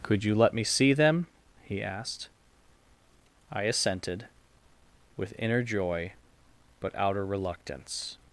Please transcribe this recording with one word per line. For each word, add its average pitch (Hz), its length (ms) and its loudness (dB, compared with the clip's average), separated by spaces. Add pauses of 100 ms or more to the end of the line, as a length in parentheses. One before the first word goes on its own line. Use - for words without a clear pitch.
Could 101 200 2
you 107 100 2
let 110 220 6
me 113 80 -2
see 135 300 4
them?" 156 340 4 (340)
he 101 220 -6
asked. 101 440 -8 (1200)
I 101 120 -4
assented, 98 640 -2 (920)
with - 200 -8
inner 113 240 0
joy, 92 520 -2 (680)
but - 160 -6
outer 98 300 0
reluctance. 95 920 -8 (160)